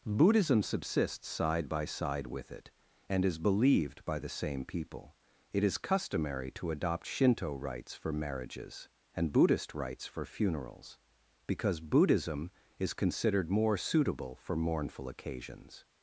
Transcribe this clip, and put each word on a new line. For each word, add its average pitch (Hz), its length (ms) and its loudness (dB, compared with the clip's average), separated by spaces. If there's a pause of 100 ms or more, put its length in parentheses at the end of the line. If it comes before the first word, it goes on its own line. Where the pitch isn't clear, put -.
Buddhism 139 580 6
subsists - 640 -2
side 80 420 0
by 78 160 -2
side 73 400 -4
with 64 260 -8
it, - 200 -14 (360)
and 95 160 2
is 90 140 2
believed 98 680 4
by 78 140 -2
the 73 120 -6
same 69 360 -4
people. 78 500 -8 (380)
It 101 100 2
is 98 140 2
customary 73 760 -2
to 85 180 -4
adopt 85 360 -2
Shinto 117 480 2
rites 65 440 -8
for 80 160 -4
marriages 65 760 -6 (300)
and 82 160 0
Buddhist 139 420 4
rites 65 320 -6
for 78 180 -6
funerals, 67 760 -4 (480)
because 92 320 0
Buddhism 85 720 2 (260)
is 95 140 -2
considered 95 580 0
more 107 260 2
suitable 69 600 -2
for - 180 -4
mournful 80 540 -2
occasions. 62 760 -10 (180)